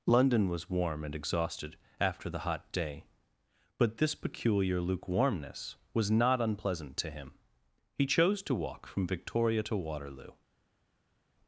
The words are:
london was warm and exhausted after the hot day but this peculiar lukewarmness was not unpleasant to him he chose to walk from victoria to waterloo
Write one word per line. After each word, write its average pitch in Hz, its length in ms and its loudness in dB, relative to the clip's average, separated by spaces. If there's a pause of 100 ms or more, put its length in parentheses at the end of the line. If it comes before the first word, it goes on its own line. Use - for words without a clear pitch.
london 117 420 6
was 85 200 -4
warm 85 340 0
and 73 100 -6
exhausted 78 640 -4 (220)
after 95 280 -2
the 82 180 -6
hot 82 280 -4
day 76 360 -4 (680)
but 110 200 2
this 156 180 0
peculiar 98 640 0
lukewarmness 90 960 -2 (180)
was 107 160 2
not 120 320 4
unpleasant 92 560 -2
to 80 140 -4
him 71 220 -10 (640)
he 139 120 2
chose 185 360 2
to - 120 0
walk 76 320 -4
from 92 220 -2
victoria 113 540 0
to 107 160 -2
waterloo 71 600 -6 (1120)